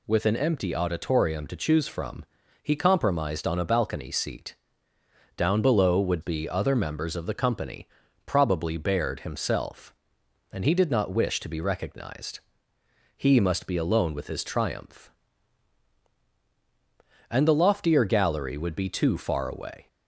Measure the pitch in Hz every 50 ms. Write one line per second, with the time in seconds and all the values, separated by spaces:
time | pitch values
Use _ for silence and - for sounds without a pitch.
0 | _ - 110 107 - 110 107 117 135 165 165 - - 90 69 73 87 82 85 85
1 | - - 131 123 101 80 78 76 76 - 87 80 - - 156 160 139 - - -
2 | 73 - - - - _ _ _ _ _ _ _ _ - 151 147 - 180 190 175
3 | - 104 87 80 78 76 78 76 - 90 85 90 87 82 113 120 110 - - 76
4 | 65 64 - - - - 64 - _ - - _ _ _ _ _ _ _ _ _
5 | _ _ _ _ _ _ _ - 87 90 101 107 107 135 120 101 95 90 90 95
6 | 101 90 90 82 - - 82 78 78 - - 92 101 131 139 123 92 78 76 73
7 | 80 85 78 87 82 92 107 - - 127 117 - 82 65 52 - - _ _ _
8 | _ _ _ _ _ - - 143 143 117 95 82 82 80 82 80 76 101 98 90
9 | 78 67 67 - - 87 78 - - - 113 87 57 50 - - - - _ _
10 | _ _ _ _ _ _ _ _ _ _ - 98 95 135 175 175 185 151 131 110
11 | - - 92 113 104 - - - - 78 82 78 82 98 92 - - 73 - -
12 | 50 50 - - - - - - _ _ _ _ _ _ _ _ _ _ _ _
13 | _ _ _ _ - 139 139 123 101 92 85 - - - 90 82 82 87 110 113
14 | 90 80 76 71 - - 82 - - - - 117 113 92 60 50 - - - -
15 | - - _ _ _ _ _ _ _ _ _ _ _ _ _ _ _ _ _ _
16 | _ _ _ _ _ _ _ _ _ _ _ _ _ _ _ _ _ _ _ _
17 | _ _ _ _ _ _ - 127 151 156 151 147 170 196 202 - - 170 160 143
18 | 117 90 117 104 98 87 76 76 69 65 67 73 78 87 80 - 95 92 - -
19 | 143 135 92 78 - - 78 69 67 65 - - - - - - - _ _ _
20 | _